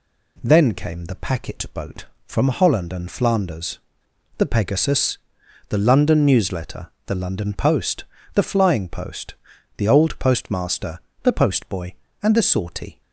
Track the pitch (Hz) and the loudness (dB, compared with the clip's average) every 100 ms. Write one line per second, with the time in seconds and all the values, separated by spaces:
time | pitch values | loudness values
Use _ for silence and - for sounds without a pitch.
0 | _ _ _ - 117 160 135 92 90 85 | _ _ _ -8 4 6 6 0 -6 -8
1 | 85 92 - - - - - - 76 - | -8 -8 -4 -4 -4 -10 -8 -8 -10 -12
2 | - _ _ - 131 131 180 110 87 90 | -18 _ _ 0 0 4 2 2 -2 -6
3 | 90 - 120 113 90 80 87 - _ _ | -8 -2 0 0 -2 -6 -10 -12 _ _
4 | _ _ _ - - 117 98 95 - 139 | _ _ _ -4 0 2 0 -2 -2 -2
5 | - - _ _ _ _ _ 101 104 139 | -2 -8 _ _ _ _ _ 0 4 4
6 | 147 156 147 127 95 87 82 85 85 _ | 6 4 6 4 2 -6 -8 -10 -12 _
7 | - 92 90 95 104 98 147 160 - - | -6 -4 -4 -4 -4 0 0 0 -2 -8
8 | - _ - - - 196 190 127 92 - | -14 _ -2 -2 0 2 2 2 -2 -6
9 | 87 - - - _ - _ - 104 139 | -8 -10 -14 -18 _ -20 _ -4 4 4
10 | 160 - 131 127 - 92 90 - 85 85 | 4 0 0 0 -2 -4 -4 -6 -6 -10
11 | _ _ 254 - 123 - - 95 87 - | _ _ -2 2 0 0 -8 -8 -8 -14
12 | _ _ 214 220 - 110 87 - - - | _ _ 0 2 2 -2 -4 -10 -12 -14
13 | _ | _